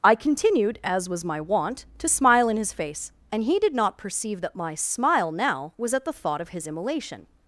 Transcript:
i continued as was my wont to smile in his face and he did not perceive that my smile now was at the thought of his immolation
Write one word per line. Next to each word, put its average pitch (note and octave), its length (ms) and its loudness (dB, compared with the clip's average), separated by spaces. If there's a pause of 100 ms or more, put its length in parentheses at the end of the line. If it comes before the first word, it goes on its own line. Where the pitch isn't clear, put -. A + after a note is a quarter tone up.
i - 120 8
continued C#4+ 680 2
as F#3 240 -2
was F3 160 -4
my D#3 160 -4
wont F3+ 460 -2 (140)
to D#4+ 100 -2
smile B3 400 6
in A3 80 2
his G#3+ 160 -2
face D3+ 400 -8 (220)
and A3 100 0
he D#4+ 160 2
did G4 160 2
not G#3+ 220 0
perceive G#3 420 -6
that F3 160 -6
my E3 180 -6
smile A#3+ 600 0
now E3+ 440 -2
was A#3 160 -2
at C4 120 -2
the D#4 80 -4
thought D3+ 260 -4
of E3+ 100 -8
his D#3+ 180 -8
immolation D#3+ 600 -6 (200)